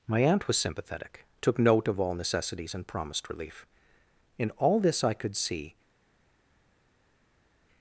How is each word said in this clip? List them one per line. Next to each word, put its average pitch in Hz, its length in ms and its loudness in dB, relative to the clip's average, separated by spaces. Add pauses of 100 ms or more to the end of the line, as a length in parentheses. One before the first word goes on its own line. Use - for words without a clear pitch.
My 113 140 2
aunt 170 260 4
was 113 100 0
sympathetic, - 680 -6 (160)
took 123 180 2
note 113 280 6
of 101 120 -2
all 90 160 0
necessities, 85 580 -4
and 92 140 -10
promised - 420 -6
relief. 80 360 -12 (720)
In 110 140 -2
all 175 280 2
this 180 240 2
I 117 100 2
could 101 220 -6
see 78 400 -6 (2000)